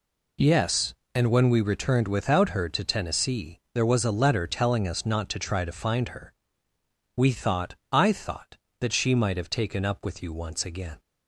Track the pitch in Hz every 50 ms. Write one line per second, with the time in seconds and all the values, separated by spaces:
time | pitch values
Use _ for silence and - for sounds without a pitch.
0 | _ _ _ _ _ _ _ - 135 143 170 147 90 - - - - - - _
1 | _ _ _ 123 120 117 113 123 127 123 120 117 104 104 101 - - - 131 120
2 | 113 101 98 101 - - 139 175 208 196 - 98 90 80 - - 95 - - 110
3 | 92 82 82 - - 135 127 113 80 78 82 _ _ _ _ 120 113 117 123 120
4 | 117 117 101 104 131 143 131 95 85 85 - - 123 120 123 113 101 90 82 -
5 | - 110 110 107 98 - - 98 - - 104 92 87 85 - - - 113 113 127
6 | 123 - - - - - _ _ _ _ _ _ _ _ _ _ _ _ _ _
7 | _ _ _ - 131 135 120 - - 113 107 90 87 - - _ _ _ - 135
8 | 170 214 196 - - - - - - _ - _ _ _ _ _ 123 117 - -
9 | - 131 127 123 110 98 92 90 85 - - - 110 98 - 101 95 101 98 -
10 | - 101 - - 92 85 80 82 82 82 80 - - 92 85 92 90 82 76 -
11 | _ _ _ _ _